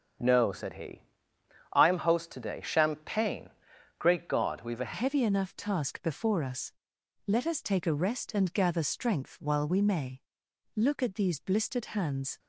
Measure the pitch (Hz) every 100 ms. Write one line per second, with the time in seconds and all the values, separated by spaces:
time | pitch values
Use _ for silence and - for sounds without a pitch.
0 | _ _ 123 123 110 92 98 90 82 -
1 | _ _ _ _ _ - _ - 160 180
2 | 165 170 - 131 113 76 - 160 156 151
3 | - 214 220 98 - _ _ - - _
4 | 170 180 - 131 95 80 117 117 123 170
5 | 254 285 226 196 190 - 208 185 139 -
6 | 165 - 220 196 131 131 - _ _ _
7 | _ _ - 220 311 320 - 190 175 147
8 | 185 254 - 208 185 - 180 170 151 -
9 | 240 160 - - 147 147 147 185 208 180
10 | 127 127 _ _ _ _ _ - 240 294
11 | 240 185 190 160 - 202 - 247 - 214
12 | 160 135 135 -